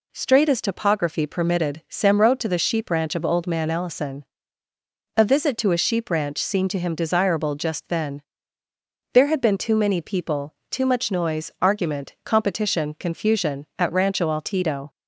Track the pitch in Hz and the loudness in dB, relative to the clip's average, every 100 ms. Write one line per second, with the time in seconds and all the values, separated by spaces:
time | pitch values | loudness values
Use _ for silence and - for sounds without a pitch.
0 | _ - - 262 311 254 - - 202 208 | _ -12 2 4 4 2 -2 -2 0 2
1 | 170 - 151 - 170 175 151 156 _ - | 0 0 -2 0 0 2 0 -4 _ 0
2 | 202 202 220 262 202 175 - 220 - 160 | 2 6 4 2 0 -2 0 -2 0 -2
3 | 160 165 156 175 175 165 156 165 180 - | 0 -2 0 0 0 -2 0 -2 -4 -6
4 | 143 139 - _ _ _ _ _ _ _ | -6 -6 -14 _ _ _ _ _ _ _
5 | _ - 214 285 302 233 202 170 - 226 | _ 2 4 4 2 0 0 0 0 -2
6 | - 165 147 147 - 190 185 180 175 160 | 0 -2 -2 -6 -2 0 0 -2 -2 -2
7 | 165 175 190 160 151 147 165 160 _ 170 | 0 0 2 0 -2 -2 -4 -6 _ -4
8 | 151 143 _ _ _ _ _ _ _ _ | -4 -8 _ _ _ _ _ _ _ _
9 | _ 240 285 302 226 196 - 220 208 185 | _ 4 4 2 2 0 0 2 2 0
10 | - 185 - 147 143 _ _ - 262 247 | -2 -4 -2 -4 -4 _ _ -4 0 0
11 | - 180 165 156 - _ 185 208 165 143 | 0 -2 0 -2 -6 _ 0 0 -2 -4
12 | 139 _ - 220 214 - 214 - 151 151 | -8 _ 0 0 0 -2 -2 -2 -4 -4
13 | 175 165 214 220 156 139 143 - 175 185 | -6 -2 0 2 0 -4 -10 -4 -2 0
14 | 196 190 160 156 - 190 170 139 143 _ | 0 0 -2 -2 -2 -2 -2 -4 -8 _